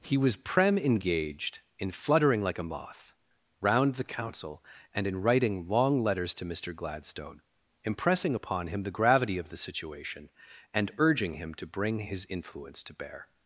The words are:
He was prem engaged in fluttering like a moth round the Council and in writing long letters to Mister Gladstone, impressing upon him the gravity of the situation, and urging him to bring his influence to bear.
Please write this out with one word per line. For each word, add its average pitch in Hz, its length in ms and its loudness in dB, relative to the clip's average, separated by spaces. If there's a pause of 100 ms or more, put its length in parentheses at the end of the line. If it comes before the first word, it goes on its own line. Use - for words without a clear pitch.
He 139 140 0
was 135 180 4
prem 196 440 4
engaged 87 800 0 (180)
in 98 140 -4
fluttering 147 500 2
like 92 180 -2
a 87 40 -4
moth - 500 -10 (460)
round 123 360 4
the 131 80 -4
Council 95 600 -8 (300)
and 101 120 0
in 95 140 0
writing 104 480 2
long 127 340 4
letters 90 300 0
to - 140 -6
Mister 87 260 -6
Gladstone, 76 680 -10 (420)
impressing 160 500 0
upon 90 360 -4
him 101 160 -4
the 95 80 -6
gravity 113 480 4
of 82 100 -8
the 82 80 -12
situation, 76 720 -10 (460)
and 104 240 0
urging 131 360 4
him 80 200 -8
to 87 120 -10
bring 107 340 -2
his 95 280 -6
influence - 560 -8
to - 80 -12
bear. 71 360 -12 (160)